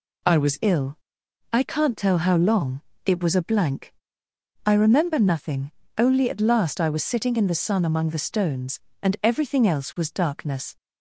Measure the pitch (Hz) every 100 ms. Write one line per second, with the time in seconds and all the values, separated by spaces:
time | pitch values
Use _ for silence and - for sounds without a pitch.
0 | _ _ 185 165 143 - 208 165 135 -
1 | _ _ _ _ _ 240 269 - 302 220
2 | 196 180 175 175 180 220 131 131 - _
3 | - 175 175 180 - 220 160 135 - _
4 | _ _ _ _ _ _ - 208 214 254
5 | 339 311 196 165 - 135 139 _ _ -
6 | 247 262 262 196 214 240 165 - 160 151
7 | - 240 254 233 196 170 - 196 165 160
8 | 160 156 - 220 180 131 127 - _ _
9 | 190 190 226 240 285 277 220 147 131 -
10 | 160 - 165 143 147 135 - - _ _